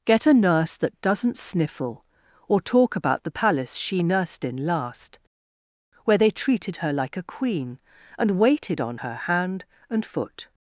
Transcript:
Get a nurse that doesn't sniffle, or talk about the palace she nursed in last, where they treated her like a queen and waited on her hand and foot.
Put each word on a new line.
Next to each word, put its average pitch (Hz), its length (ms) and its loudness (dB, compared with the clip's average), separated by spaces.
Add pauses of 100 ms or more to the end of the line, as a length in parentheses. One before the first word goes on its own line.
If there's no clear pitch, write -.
Get 220 200 4
a 302 80 8
nurse 175 440 4
that - 240 -4
doesn't 202 360 0
sniffle, 139 680 -4 (420)
or 202 120 4
talk 247 360 2
about 143 280 0
the 165 60 -6
palace 156 460 0
she - 260 -2
nursed 180 420 -2
in 131 220 -6
last, 147 540 -6 (840)
where 214 120 4
they 220 140 4
treated - 460 -2
her 156 140 -4
like 139 240 -4
a 180 80 -8
queen 139 560 -4 (380)
and 202 220 0
waited 196 420 2
on 120 180 -4
her 117 200 -8
hand 180 500 -4 (240)
and 220 160 -2
foot. - 460 -8 (140)